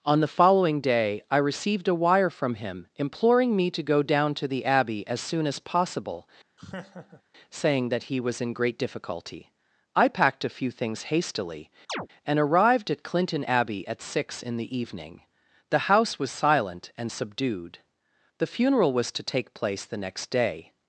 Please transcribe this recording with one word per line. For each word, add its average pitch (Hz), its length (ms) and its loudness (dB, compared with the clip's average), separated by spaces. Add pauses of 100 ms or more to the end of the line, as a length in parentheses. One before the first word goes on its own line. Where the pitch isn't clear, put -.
On 147 160 4
the 151 80 4
following 180 540 4
day 113 480 2
I 139 80 2
received 165 500 0
a 185 60 2
wire 170 380 4
from 120 240 -2
him, 92 400 -8
imploring 233 600 2
me 180 140 2
to 170 140 -6
go 147 180 2
down 147 320 2
to 143 140 -6
the 131 180 -4
Abbey 117 400 0
as 120 160 -4
soon 165 240 -4
as 139 140 -4
possible, 110 680 -4 (1200)
saying 131 400 0
that 117 140 -2
he 131 160 -4
was 120 200 -2
in 117 140 -2
great 120 240 0
difficulty. - 760 -8 (440)
I 226 120 6
packed 156 360 2
a 123 100 -4
few 127 160 -4
things 110 400 -6
hastily, 90 600 -4 (520)
and 147 140 0
arrived 185 540 4
at - 120 -4
Clinton 175 440 -2
Abbey 120 400 0
at 113 160 -8
six - 400 -6
in 120 140 -4
the 117 200 -6
evening. 90 460 -10 (460)
The 143 180 0
house 214 320 4
was 135 140 -4
silent 113 640 0
and 113 160 -6
subdued 101 680 -6 (600)
the 160 140 -2
funeral 233 400 4
was 123 200 0
to - 100 -8
take - 320 -4
place 101 300 -4
the 113 120 -8
next 95 340 -8
day. 98 420 0 (160)